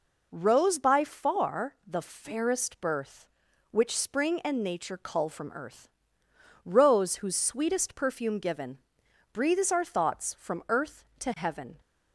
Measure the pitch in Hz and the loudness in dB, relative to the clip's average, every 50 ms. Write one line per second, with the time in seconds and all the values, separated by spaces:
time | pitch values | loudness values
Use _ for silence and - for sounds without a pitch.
0 | _ _ _ _ _ _ - 170 170 208 233 269 339 392 359 285 - 262 269 285 | _ _ _ _ _ _ -12 0 4 4 6 6 4 4 0 2 4 4 4 4
1 | 302 - - - - 269 359 415 185 151 143 165 226 277 _ _ _ 196 160 180 | 2 -2 -8 -4 -2 0 0 0 -2 -2 -2 -6 -6 -8 _ _ _ -6 -6 -6
2 | - - - - - 294 214 226 226 240 254 247 - - - _ - 165 156 143 | -6 -6 -18 -18 -14 -8 -6 -2 0 0 0 -2 -2 -6 -8 _ -2 -2 -2 -2
3 | 139 - - - - _ _ _ _ _ _ _ _ _ - 208 240 233 - - | -4 -8 -18 -20 -20 _ _ _ _ _ _ _ _ _ 2 2 2 2 0 -6
4 | - - - 277 285 320 339 339 - 294 285 247 208 185 175 175 - - 190 180 | -6 -2 -2 -2 0 0 -2 -2 -2 -4 -2 -2 -2 -2 -4 -6 -8 -10 -12 -12
5 | _ - - 165 151 160 - - 151 143 - 147 135 110 - - - _ _ _ | _ -4 -2 -2 -2 -2 -6 -10 -12 -12 -10 -12 -14 -14 -16 -20 -20 _ _ _
6 | _ _ _ _ _ _ _ _ - - - _ _ 175 175 240 285 294 247 202 | _ _ _ _ _ _ _ _ -20 -20 -20 _ _ 4 6 8 8 8 6 6
7 | 190 180 - - - 190 175 - - - - 233 302 330 381 349 - - - - | 4 0 -4 -6 -4 -4 -2 -2 -2 -2 -2 -2 -2 0 0 -2 -2 -4 -4 -4
8 | 285 262 - - 240 220 214 202 - 175 160 143 139 123 135 - _ _ _ _ | -4 -4 -4 -2 -4 -2 -2 -2 -2 -4 -4 -4 -8 -10 -10 -14 _ _ _ _
9 | _ _ _ _ _ _ _ 208 262 320 359 370 392 - 359 349 349 - - 190 | _ _ _ _ _ _ _ 0 2 2 2 2 2 2 2 0 0 0 0 2
10 | 165 147 - - - - - _ - - 180 170 - - 220 247 302 - - - | 2 2 0 -2 -8 -10 -10 _ -8 -6 -6 -6 -2 0 0 0 0 -2 -10 -20
11 | _ _ _ _ - 262 233 - 170 170 - - 131 120 165 - _ _ _ _ | _ _ _ _ -6 -6 -4 -2 -4 -4 -4 -6 -12 -14 -16 -20 _ _ _ _
12 | _ _ | _ _